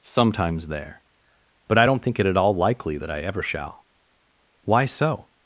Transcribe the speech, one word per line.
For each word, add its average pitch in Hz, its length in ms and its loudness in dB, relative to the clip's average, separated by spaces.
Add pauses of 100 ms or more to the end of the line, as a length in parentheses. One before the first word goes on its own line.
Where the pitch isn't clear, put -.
Sometimes; 85 640 0
there 76 360 -10 (640)
but 110 100 2
I 113 80 8
don't 127 180 2
think 120 160 -2
it 101 80 2
at 92 100 2
all 95 180 4
likely 87 440 0
that 73 140 -8
I 76 100 -4
ever 90 220 -6
shall." - 420 -8 (800)
"Why 117 220 2
so?" 147 420 -2 (200)